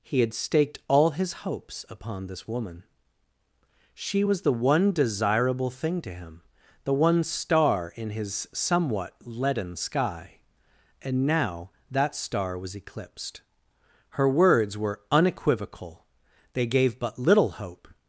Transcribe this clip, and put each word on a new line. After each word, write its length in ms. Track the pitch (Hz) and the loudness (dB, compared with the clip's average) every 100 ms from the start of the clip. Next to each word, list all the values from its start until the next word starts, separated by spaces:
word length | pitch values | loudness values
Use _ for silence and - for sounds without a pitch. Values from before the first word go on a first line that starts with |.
He 180 | _ 135 | _ 0
had 120 | 113 | 0
staked 460 | - - 156 147 - - | -2 0 2 2 -2 2
all 240 | 139 160 | 4 4
his 220 | 147 180 | 2 -6
hopes 520 | - 190 117 - - - | -4 -6 -6 -8 -16 -14
upon 380 | 95 117 98 92 | -12 -8 -8 -8
this 200 | 92 - | -10 -8
woman. 360 | 120 104 85 - _ _ _ _ _ _ _ _ _ _ | -6 -6 -10 -20 _ _ _ _ _ _ _ _ _ _
She 300 | - - 196 | -14 -4 0
was 220 | 202 196 | 0 2
the 100 | 151 | 0
one 380 | 120 123 156 202 | 2 2 4 4
desirable 800 | 170 123 101 104 110 127 127 127 | 2 0 0 0 2 0 0 -4
thing 300 | 127 160 180 | -4 -4 -4
to 100 | 107 | -6
him, 300 | 90 85 80 _ _ _ _ | -10 -12 -16 _ _ _ _
the 80 | - | -2
one 300 | 139 165 170 | 2 4 4
star 720 | 160 - - 160 147 98 85 | 0 -6 0 2 4 2 -4
in 160 | - 110 | -8 -6
his 360 | 107 104 - - | -6 -6 -8 -8
somewhat 600 | - - 175 160 104 90 _ | -6 0 0 2 -2 -4 _
leaden 540 | - 117 135 120 90 | -12 -4 -2 -2 -4
sky, 640 | 87 - 143 117 85 - _ _ _ _ _ _ _ | -8 -6 -2 -2 -4 -14 _ _ _ _ _ _ _
and 260 | 135 127 135 | -4 -2 0
now 440 | 160 113 85 87 _ _ | 0 0 -4 -12 _ _
that 240 | 131 147 | -2 -2
star 440 | - - 110 92 90 | -4 -6 -4 -2 -4
was 160 | 92 | -8
eclipsed. 680 | 101 - - 95 - - - _ _ _ _ _ _ _ | -10 -12 -14 -14 -14 -14 -14 _ _ _ _ _ _ _
Her 180 | - 139 | 0 2
words 480 | 139 185 131 104 101 | 6 6 6 2 -2
were 240 | 104 101 _ | -4 -4 _
unequivocal, 920 | 151 180 - - 113 101 - 85 85 _ _ _ _ _ | 4 4 2 0 0 -4 -10 -14 -14 _ _ _ _ _
they 140 | 127 120 | -4 0
gave 320 | 131 127 110 | 2 2 0
but 200 | 113 - | -8 0
little 320 | 127 208 117 | 4 4 4
hope. 380 | - 95 87 - - | -2 -10 -12 -20 -20